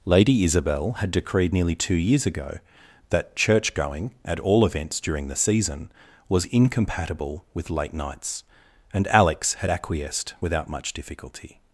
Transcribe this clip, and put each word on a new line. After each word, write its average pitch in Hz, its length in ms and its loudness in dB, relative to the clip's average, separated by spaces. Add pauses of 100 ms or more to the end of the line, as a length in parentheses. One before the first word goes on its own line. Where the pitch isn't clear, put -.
Lady 98 380 6
Isabel 80 500 2
had 98 180 -4
decreed 90 420 0
nearly 87 240 2
two - 180 -2
years 98 320 2
ago 76 320 -6 (520)
that - 260 -2
church - 380 2
going, 76 380 -6 (120)
at 85 160 -4
all 107 240 6
events 80 360 -2
during 73 280 -4
the 69 80 -8
season, 95 560 -2 (360)
was 92 180 2
incompatible 85 1040 0
with - 180 -8
late 78 220 -4
nights, 71 520 -8 (500)
and 98 140 0
Alex 90 460 4
had 90 160 -2
acquiesced 80 720 -4
without 80 280 -2
much 76 240 -8
difficulty. - 680 -14 (120)